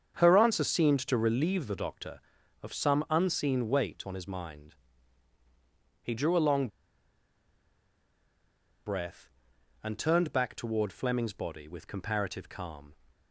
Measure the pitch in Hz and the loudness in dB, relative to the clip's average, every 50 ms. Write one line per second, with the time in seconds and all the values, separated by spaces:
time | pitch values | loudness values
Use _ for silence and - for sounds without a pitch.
0 | _ _ _ - 175 170 180 196 226 233 214 - 147 - - - 160 147 143 131 | _ _ _ 4 6 8 8 8 6 6 4 0 -2 0 2 4 4 4 4 4
1 | - - 131 113 113 113 113 127 147 180 190 185 139 104 101 82 95 82 - _ | 2 0 0 2 2 2 2 2 0 0 0 -2 -2 -4 -4 -2 -4 -6 -6 _
2 | - 90 71 69 _ _ _ _ _ _ _ _ - 110 - - - 147 143 147 | -12 -12 -12 -12 _ _ _ _ _ _ _ _ -14 -10 -8 -2 0 2 2 2
3 | 156 - 156 165 185 185 - - - 143 131 127 120 110 127 143 113 87 - - | 2 0 0 0 2 0 -2 -2 0 0 0 0 0 2 2 0 0 0 -6 -10
4 | - 101 92 95 90 98 95 90 87 82 76 73 73 73 - _ _ _ _ _ | -10 -8 -6 -6 -6 -6 -6 -6 -6 -8 -10 -14 -16 -20 -20 _ _ _ _ _
5 | _ _ _ _ _ _ _ _ _ _ _ _ _ _ _ _ _ _ _ _ | _ _ _ _ _ _ _ _ _ _ _ _ _ _ _ _ _ _ _ _
6 | _ - 117 113 139 165 180 175 156 151 143 139 135 107 _ _ _ _ _ _ | _ -6 -4 0 0 2 2 4 2 2 2 2 0 -2 _ _ _ _ _ _
7 | _ _ _ _ _ _ _ _ _ _ _ _ _ _ _ _ _ _ _ _ | _ _ _ _ _ _ _ _ _ _ _ _ _ _ _ _ _ _ _ _
8 | _ _ _ _ _ _ _ _ _ _ _ _ _ _ _ _ _ 107 101 92 | _ _ _ _ _ _ _ _ _ _ _ _ _ _ _ _ _ -4 -4 -4
9 | 87 87 - - - _ _ _ _ _ _ _ _ _ _ _ - 110 107 - | -4 -6 -10 -16 -20 _ _ _ _ _ _ _ _ _ _ _ -8 -8 -6 -2
10 | - 156 165 175 180 151 - 135 123 - - - - 113 110 110 107 98 - - | 0 2 2 2 2 2 0 -2 -2 -2 -6 -8 -6 -2 0 0 0 -2 -2 -4
11 | - 127 123 123 117 107 - - 95 85 78 78 73 78 85 82 - - - 98 | -2 0 0 0 -2 -2 -4 -6 -6 -6 -6 -10 -12 -10 -12 -12 -10 -8 -10 -8
12 | - 104 107 104 101 95 - 98 - - - - 92 85 78 71 71 71 73 - | -4 -2 -2 -2 -2 -2 -4 -10 -12 -12 -10 -10 -8 -8 -10 -12 -16 -18 -20 -20
13 | - - _ _ _ _ | -20 -20 _ _ _ _